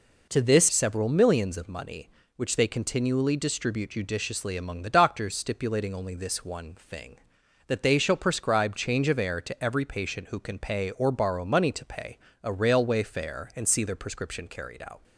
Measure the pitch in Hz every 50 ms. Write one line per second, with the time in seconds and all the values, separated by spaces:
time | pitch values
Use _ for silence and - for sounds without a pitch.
0 | _ _ _ _ _ _ - 139 120 117 131 165 - - - - 131 107 107 110
1 | 107 113 143 175 233 254 175 120 101 95 87 87 82 101 90 - - - - 85
2 | - _ _ _ _ _ _ - 123 - - - 117 107 - 123 110 - - 127
3 | 123 127 127 131 135 143 147 147 147 147 - - - 123 104 110 101 - - 110
4 | 101 - 107 104 - - 113 - - 101 92 87 90 87 87 87 87 - - 170
5 | 175 156 - - 110 95 - - - - - - 127 113 113 110 101 98 95 92
6 | 95 95 92 87 95 90 - - - 92 87 85 85 78 82 - - _ - 78
7 | 58 60 - - _ _ _ _ _ _ _ _ _ - 123 110 - 131 139 143
8 | - - 185 - - 180 - - - - 113 107 107 107 104 - - - 120 131
9 | 139 151 147 131 101 90 87 85 - - - _ 127 117 117 139 139 - - 101
10 | 95 - - 104 90 - - 101 _ - 98 98 - - 107 101 98 92 - -
11 | 127 135 131 - 110 98 90 90 90 92 123 175 185 143 - - - _ - -
12 | - 110 - _ _ - _ _ - 110 98 92 107 117 123 127 123 117 117 110
13 | 104 - - 92 80 78 - - - - - 127 113 - - 127 110 95 95 -
14 | - 107 - - 92 - - - 85 - - - 69 62 62 - - - - -
15 | _ _ _